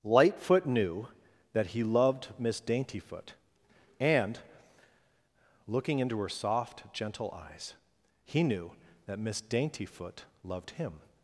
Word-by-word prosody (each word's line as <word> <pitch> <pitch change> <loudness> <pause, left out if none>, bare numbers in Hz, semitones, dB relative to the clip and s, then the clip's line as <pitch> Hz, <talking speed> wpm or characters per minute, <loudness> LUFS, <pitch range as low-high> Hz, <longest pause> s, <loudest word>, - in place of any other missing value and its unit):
Lightfoot 170 - +7
knew 110 -10 0 0.4
that 110 -4 +1
he 115 +6 -2
loved 130 +3 +4
Miss 115 -2 -1
Daintyfoot 120 +3 -4 0.7
and, - - +4 1.3
looking 130 +6 0
into 125 -4 0
her 100 - -2
soft, - - -3
gentle 110 -1 -5
eyes, - - -12 0.5
he 155 +3 +2
knew 90 - -1 0.3
that 100 -1 -7
Miss 110 -1 -3
Daintyfoot 110 - -4 0.2
loved 90 -1 -8
him. - - -7
115 Hz, 110 wpm, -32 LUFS, 105-130 Hz, 1.3 s, Lightfoot